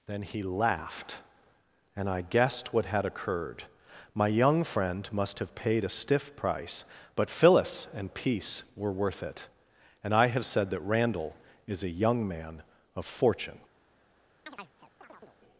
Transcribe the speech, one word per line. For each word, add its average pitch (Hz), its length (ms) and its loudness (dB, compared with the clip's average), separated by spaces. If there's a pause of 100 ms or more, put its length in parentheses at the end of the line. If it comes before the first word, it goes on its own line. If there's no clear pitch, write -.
Then 101 160 -6
he 107 180 -6
laughed 95 760 -2 (760)
and 98 140 -2
I 92 120 -2
guessed 117 520 2
what 113 120 4
had 101 200 0
occurred. 85 580 -6 (520)
My 104 120 2
young 131 360 4
friend 95 480 -2
must 101 280 -2
have - 160 -6
paid 110 280 0
a 95 60 -2
stiff - 460 -2
price; 78 500 -4 (300)
but - 140 2
Phyllis - 640 6
and 98 200 -8
peace - 500 -4 (140)
were 101 160 -2
worth 95 280 -2
it; - 280 -10 (540)
and 107 120 2
I 117 120 8
have 117 180 0
said 101 240 0
that 92 100 -2
Randall 98 560 0 (320)
is 98 160 -4
a 92 60 -2
young 110 360 2
man 80 380 -8 (320)
of 92 100 -6
fortune. - 540 0 (2000)